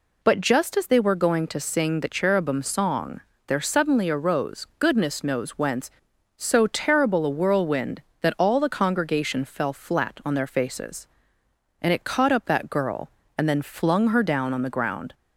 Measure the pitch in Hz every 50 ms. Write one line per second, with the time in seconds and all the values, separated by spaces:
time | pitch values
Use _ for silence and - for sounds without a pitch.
0 | _ _ _ _ _ 226 202 202 180 - 233 285 339 - - 403 370 - 254 247
1 | 208 202 190 175 180 170 170 165 165 160 - 151 - - - 170 160 156 160 160
2 | 151 151 - - - 185 196 196 170 143 135 139 135 - - 196 202 185 143 113
3 | 76 67 - - - _ _ _ _ - 139 143 - - - 285 311 302 277 233
4 | 190 165 151 143 143 180 175 143 101 58 - - - _ _ _ - 330 285 226
5 | 170 143 - - - 143 135 120 113 - - - 147 139 123 123 - - _ _
6 | _ _ _ _ _ _ _ _ - - - 233 220 214 - - - - 302 302
7 | 285 233 190 170 156 143 143 151 180 190 202 196 180 156 147 135 123 123 - -
8 | _ _ _ _ - 165 - - 180 196 233 277 294 285 - - 196 185 185 185
9 | 165 151 156 151 151 - - 131 139 - - - 151 139 139 - - - 170 160
10 | 120 - - - - 147 143 139 135 - - 135 127 131 - - - - - -
11 | - _ _ _ _ _ _ _ _ _ _ _ _ _ _ _ - 170 175 -
12 | _ - - - 262 277 277 226 _ - 156 - - - - 147 135 123 - -
13 | - - _ _ _ _ _ - 156 156 147 143 143 - - - - 165 170 196
14 | 226 226 214 240 220 170 147 135 131 131 131 127 127 135 - 127 120 110 95 -
15 | 85 - - _ _ _ _